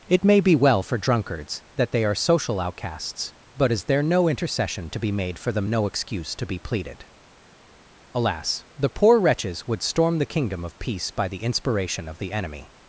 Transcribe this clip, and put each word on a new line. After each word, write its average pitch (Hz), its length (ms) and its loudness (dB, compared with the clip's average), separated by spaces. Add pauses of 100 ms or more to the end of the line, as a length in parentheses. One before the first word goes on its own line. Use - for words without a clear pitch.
It 180 180 2
may 202 140 8
be 175 160 6
well 120 280 6
for - 140 -2
drunkards 98 640 -2 (120)
that 123 160 0
they 117 120 2
are 104 120 2
social 131 440 0
outcasts, - 760 -8 (220)
but 131 160 2
is 110 140 -2
there 143 180 2
no 175 240 4
intercession 110 640 -2
to 98 100 -6
be 104 120 0
made 92 280 -2
for - 120 -2
them 101 180 -2
no 110 180 2
excuse - 500 -6
to - 100 -6
be 92 120 -6
pleaded? 85 460 -6 (1080)
Alas! 98 500 -2 (140)
the 139 120 0
poor 226 300 4
wretches 117 480 0
would 113 140 -2
storm 165 360 2
the 151 80 0
kingdom 95 380 -4
of 85 140 -10
peace - 320 -6
by 98 180 -2
the 92 140 -8
inspiration 104 680 -2
of 80 100 -12
the 92 140 -6
enemy. 78 400 -6 (160)